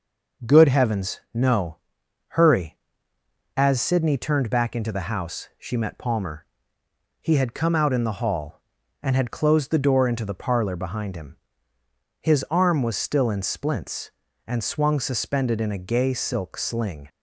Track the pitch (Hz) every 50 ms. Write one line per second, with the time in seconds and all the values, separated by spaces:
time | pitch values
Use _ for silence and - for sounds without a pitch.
0 | _ _ _ _ _ _ _ _ 120 110 139 156 160 139 123 143 127 110 107 98
1 | 95 - - - _ _ - 113 127 131 120 104 90 82 - _ _ _ _ _
2 | _ _ _ _ _ _ - - 170 160 131 98 85 78 _ _ _ _ _ _
3 | _ _ _ _ _ _ _ _ _ _ _ 139 139 139 135 127 - - 175 175
4 | 156 160 143 131 - - 151 143 127 107 127 123 117 117 - 120 107 113 90 95
5 | 85 90 113 98 87 82 - - - - _ _ - - 127 117 113 104 - -
6 | - 123 117 110 95 82 78 76 _ _ _ _ _ _ _ _ _ _ _ _
7 | _ _ _ _ _ 160 160 139 131 117 _ - 160 170 170 160 151 143 131 123
8 | 117 113 101 92 120 110 92 80 73 73 - _ _ _ _ _ _ _ _ _
9 | - 139 127 135 127 120 - - 151 151 156 160 135 - - 151 131 143 131 131
10 | 127 123 120 113 113 98 98 - - - 123 120 110 98 92 87 90 85 98 110
11 | 104 101 90 85 76 69 - _ _ _ _ _ _ _ _ _ _ _ _ _
12 | _ _ _ _ - 160 156 135 135 - 160 180 185 180 165 147 123 117 110 -
13 | - - - 143 127 117 104 98 95 - - - - 151 151 95 - - - -
14 | - - _ _ _ _ _ _ _ - 120 120 - - - - 151 151 151 143
15 | - - 139 - - - - 139 131 120 117 107 110 104 104 95 90 - 117 123
16 | 131 135 131 - - - - 107 92 _ - - - - 117 117 117 101 80 73
17 | 71 - _ _